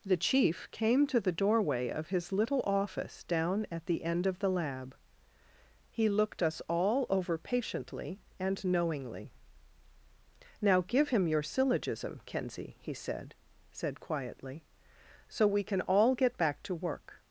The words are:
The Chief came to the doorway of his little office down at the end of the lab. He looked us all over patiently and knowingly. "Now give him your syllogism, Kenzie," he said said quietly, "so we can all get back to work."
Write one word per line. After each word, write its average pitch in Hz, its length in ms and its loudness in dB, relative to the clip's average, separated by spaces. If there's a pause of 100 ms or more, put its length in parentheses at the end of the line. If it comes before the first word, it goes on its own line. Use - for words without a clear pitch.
The 190 140 2
Chief 202 540 0
came 247 360 4
to 262 120 2
the 180 120 2
doorway 170 580 2
of - 180 -2
his 180 240 -2
little 226 300 2
office - 640 -2
down 175 460 0
at 165 160 -6
the 170 180 0
end 170 220 0
of 185 140 0
the 196 100 2
lab. 135 460 -2 (960)
He 220 180 2
looked 208 320 0
us 160 260 2
all 202 420 2
over 180 280 2
patiently 147 800 -4 (200)
and 190 260 0
knowingly. 156 680 0 (1300)
"Now 196 180 6
give 240 300 0
him 196 200 2
your 156 140 2
syllogism, 147 880 -2
Kenzie," 123 520 -8
he - 140 -8
said 117 400 -8 (380)
said 139 280 -6
quietly, 135 680 -8 (640)
"so - 200 2
we 202 160 2
can 190 180 0
all 214 340 4
get 254 220 0
back 156 260 0
to 185 120 -4
work." - 560 -8